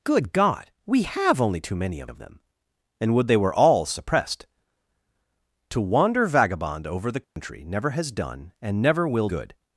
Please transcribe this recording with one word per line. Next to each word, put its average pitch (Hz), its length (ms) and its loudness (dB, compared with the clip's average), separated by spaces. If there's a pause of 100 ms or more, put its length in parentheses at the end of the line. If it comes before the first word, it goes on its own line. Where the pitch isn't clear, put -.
Good 202 300 0
God! 190 380 0 (160)
we 240 160 4
have 381 360 0
only 98 220 2
too - 140 -6
many 90 240 -4
of 62 120 -12
of - 120 -18
them, - 220 -20 (580)
and 113 160 2
would 120 140 4
they 117 80 6
were 98 180 2
all 120 300 6
suppressed... - 600 -4 (1300)
To 117 100 -2
wander 190 440 2
vagabond 85 640 0
over 92 240 -6
the - 80 -6
country - 460 -14
never 104 240 -4
has 151 200 -4
done, 76 520 -8
and 104 200 -2
never 160 240 2
will 113 220 0
good." 82 300 -6 (220)